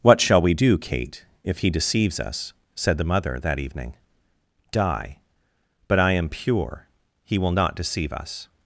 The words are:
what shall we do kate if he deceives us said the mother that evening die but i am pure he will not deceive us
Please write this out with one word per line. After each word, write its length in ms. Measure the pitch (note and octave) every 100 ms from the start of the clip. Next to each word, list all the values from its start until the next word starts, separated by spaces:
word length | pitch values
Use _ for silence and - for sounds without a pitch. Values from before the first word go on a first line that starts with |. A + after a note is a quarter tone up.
what 180 | A#2 A#2
shall 220 | - F#2+
we 120 | F2
do 240 | E2 C3 F2
kate 480 | - B1 B1 - _ _
if 160 | - F#2
he 100 | G2
deceives 500 | D#2+ - A2+ G#2 -
us 340 | G#1 - - _ _
said 220 | - - D#2
the 60 |
mother 360 | E2 F#2 E2 B1
that 200 | D#2+ C#2
evening 340 | C2+ C#2 A#1+ - _ _ _ _ _ _ _
die 460 | A2 F#2+ C2+ - - _ _ _ _ _ _ _
but 120 | F#2+
i 140 | F#2
am 160 | F2+ E2
pure 580 | - - A2+ A#1+ - _ _ _ _
he 140 | _ G2+
will 140 | F2+
not 240 | F2+ E2+
deceive 360 | - E2+ - D2+
us 380 | C#2 - - - _